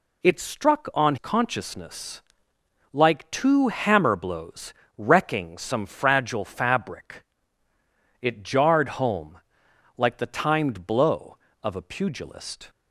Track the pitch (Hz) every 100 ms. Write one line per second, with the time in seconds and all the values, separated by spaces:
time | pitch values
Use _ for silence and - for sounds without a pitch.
0 | _ _ 180 - - - 294 294 - -
1 | 151 139 - 226 233 - - 95 82 -
2 | - - _ _ _ _ _ _ _ 135
3 | 156 160 - - 269 277 262 - 202 214
4 | 143 95 92 85 82 - - - _ -
5 | 107 175 - 113 85 87 - 117 98 -
6 | 135 135 123 117 95 - 123 127 - 87
7 | _ - _ _ _ _ _ _ _ _
8 | _ _ 123 110 98 135 147 165 139 -
9 | 131 95 78 95 _ _ _ _ _ -
10 | 120 - 120 - 151 156 147 101 87 113
11 | 156 92 - - _ _ 107 92 - -
12 | 196 135 78 - - - - _ _